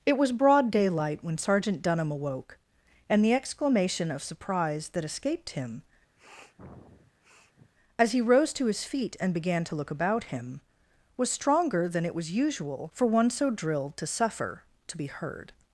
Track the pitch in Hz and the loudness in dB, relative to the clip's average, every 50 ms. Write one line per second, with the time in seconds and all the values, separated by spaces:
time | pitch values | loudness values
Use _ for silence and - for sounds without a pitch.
0 | _ 285 285 247 285 254 247 226 269 277 277 285 269 226 196 208 202 190 175 156 | _ 2 4 4 4 2 2 4 6 6 8 6 6 4 2 4 4 4 2 0
1 | 151 151 151 - - 170 160 156 - - 196 202 190 214 190 135 - 175 170 165 | 0 -2 -2 -4 -4 -6 -4 -2 2 2 2 2 2 0 -2 0 0 0 0 2
2 | 160 151 147 143 143 143 135 131 - - - _ _ _ _ _ _ _ _ _ | 0 -2 -4 -4 -4 -6 -6 -6 -10 -14 -20 _ _ _ _ _ _ _ _ _
3 | _ - 220 208 214 220 240 269 - - - - 302 285 262 208 185 185 - - | _ 2 4 4 6 4 4 2 0 -6 -6 -2 0 2 4 4 2 2 0 -2
4 | 175 165 147 139 - - 165 _ - - 190 180 165 156 151 151 151 - - 175 | -2 -4 -4 -6 -8 -12 -14 _ -6 -4 -2 0 0 -2 -2 -6 -8 -6 -6 -6
5 | 156 151 - - - - 339 - _ - - 147 131 117 110 131 - _ _ _ | -6 -6 -10 -6 -4 -4 -4 -4 _ -8 -8 -6 -6 -6 -10 -12 -14 _ _ _
6 | _ _ _ _ _ - - - - - _ - - - - - - - - - | _ _ _ _ _ -20 -20 -20 -20 -20 _ -20 -20 -20 -20 -20 -20 -20 -20 -20
7 | _ _ _ _ _ _ - - _ _ _ _ - _ _ _ _ _ _ - | _ _ _ _ _ _ -20 -20 _ _ _ _ -20 _ _ _ _ _ _ 2
8 | 233 220 233 254 226 226 247 262 311 311 - - 269 220 202 - - - - 277 | 2 4 4 2 6 6 6 6 6 2 0 -2 0 0 0 -2 -6 -6 -4 -4
9 | 233 175 - - - 185 170 170 156 185 175 165 170 - 170 151 143 - 151 143 | -4 -4 -4 -2 -2 0 0 0 0 0 0 0 -2 -2 -4 -6 -6 -6 -4 -2
10 | 170 190 220 233 - - 147 123 120 127 131 143 _ _ _ _ _ _ _ _ | 0 0 0 -2 -4 -6 -8 -8 -8 -10 -12 -14 _ _ _ _ _ _ _ _
11 | _ _ _ - 254 240 - - - 277 285 330 349 294 220 170 170 180 170 170 | _ _ _ -2 -2 -2 -2 -2 0 2 2 2 2 2 0 0 0 0 -2 -2
12 | 165 175 - 165 170 156 175 226 285 311 277 - 160 143 139 131 139 156 _ - | -2 -2 -4 -6 -6 -4 -2 0 0 0 -2 -4 -6 -8 -6 -8 -10 -12 _ 0
13 | 254 226 220 226 233 247 - - 285 277 226 - 165 156 156 143 135 147 - - | 0 4 4 4 4 2 2 0 -2 -2 -2 -2 -2 -2 -2 -2 -4 -6 -8 -8
14 | 165 - - - 233 220 - - - 95 - - _ _ _ _ _ - - 160 | -8 -8 0 0 0 0 0 -4 -6 -6 -6 -12 _ _ _ _ _ -14 -10 -8
15 | 147 139 - - 170 143 - - - - - _ _ _ | -8 -10 -8 -8 -8 -8 -8 -10 -14 -18 -20 _ _ _